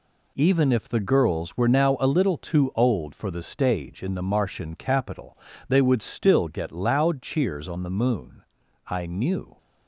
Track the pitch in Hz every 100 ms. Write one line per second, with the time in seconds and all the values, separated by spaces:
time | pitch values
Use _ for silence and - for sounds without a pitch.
0 | _ _ _ - 165 170 143 117 - 117
1 | 98 135 117 82 85 - 120 131 135 135
2 | 135 151 190 160 - 151 135 - 123 98
3 | 76 - 98 85 - - 135 95 69 -
4 | 95 92 92 104 98 - 80 80 - 135
5 | 127 - - _ - - - 135 127 127
6 | - - 196 151 82 82 80 82 101 139
7 | 165 139 - 160 117 73 82 87 90 95
8 | 127 101 64 67 _ _ _ _ - 92
9 | 87 87 135 180 - - _ _